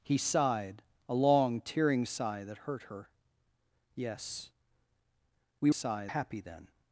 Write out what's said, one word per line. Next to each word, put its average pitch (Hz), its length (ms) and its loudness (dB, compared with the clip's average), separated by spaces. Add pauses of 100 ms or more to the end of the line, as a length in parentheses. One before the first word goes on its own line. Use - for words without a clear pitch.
He 143 140 2
sighed, 113 640 0 (240)
a 123 60 -4
long, 131 480 4
tearing 143 440 2
sigh 104 380 -4
that 104 160 -10
hurt 139 240 -8
her. 101 260 -14 (840)
"Yes. - 560 -8 (1080)
We 143 100 6
sigh 107 380 -2
happy 110 340 -4
then." 87 300 -14 (240)